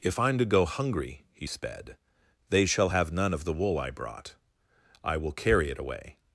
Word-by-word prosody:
"If 90 Hz, +1 st, -1 dB
I'm 130 Hz, +3 st, +3 dB
to 125 Hz, -, +4 dB
go 95 Hz, -4 st, +5 dB
hungry," 135 Hz, +6 st, -4 dB
he -, -, -10 dB
sped, -, -, -9 dB, 0.5 s
"they 95 Hz, +1 st, +6 dB
shall 90 Hz, +1 st, +3 dB
have 90 Hz, -3 st, +1 dB
none 95 Hz, +2 st, +1 dB
of 80 Hz, 0 st, -4 dB
the 80 Hz, -, -1 dB
wool 95 Hz, 0 st, 0 dB
I 65 Hz, -2 st, -3 dB
brought. 65 Hz, -, -11 dB, 0.7 s
I 75 Hz, -, 0 dB
will 80 Hz, -1 st, -4 dB
carry -, -, +3 dB
it -, -, -7 dB
away." -, -, -10 dB
90 Hz, 200 wpm, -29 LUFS, 80-100 Hz, 0.7 s, they